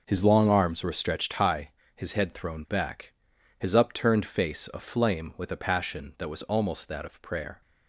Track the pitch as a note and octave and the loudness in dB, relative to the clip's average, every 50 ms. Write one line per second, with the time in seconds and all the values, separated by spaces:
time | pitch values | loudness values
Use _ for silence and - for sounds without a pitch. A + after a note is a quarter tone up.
0 | _ - G#2 F2+ F#2+ G#2 G#2+ A2 G#2+ G#2 G#2 G2+ F#2 E2+ E2 - - F2+ D#2 - | _ -2 0 4 6 6 6 8 6 6 6 6 4 2 0 -2 -4 0 0 0
1 | - - E2 - - - - - G2+ F#2 E2 D2 D2 - _ _ _ _ _ - | 0 0 -2 -2 -4 -6 0 0 2 2 2 -2 -6 -12 _ _ _ _ _ -8
2 | G2 F2 - G2+ G2+ F2 - - - E2+ D#2+ D#2+ D#2 _ G2+ G2 E2 - - - | -6 -4 -2 -2 -2 -2 -4 -8 -8 -8 -8 -8 -8 _ -2 -2 -2 -4 -8 -14
3 | - - _ _ _ _ _ _ _ _ _ _ - F#2 F#2 A2+ A#2+ - - - | -18 -20 _ _ _ _ _ _ _ _ _ _ -4 4 4 4 4 4 -2 0
4 | - A#2 A2+ G#2+ F#2+ - - - F#2 D#2 - - - - - - - - - A#2+ | 2 2 2 2 0 -2 -2 -2 -2 0 -2 -4 -4 -4 -6 -10 -10 -6 -2 0
5 | A#2 A2 F#2 D#2+ E2 D2+ - - F2+ - F2+ - - - F#2 F2+ E2+ - - D#2 | 0 2 0 -2 -6 -10 -8 -8 -6 -6 -6 -6 -2 -2 -2 0 -2 -4 -8 -10
6 | D2 C#2+ - - F2+ D#2 D2+ - - - G#2+ A2 G#2+ F#2 D#2 - - - D#2 D2 | -12 -12 -12 -10 -10 -6 -6 -6 -4 -2 0 0 0 0 -4 -6 -6 -8 -8 -10
7 | D2 D2+ - - - - F2 D#2+ D2 - - _ _ _ _ _ _ | -10 -12 -14 -18 -10 -6 -6 -6 -6 -8 -12 _ _ _ _ _ _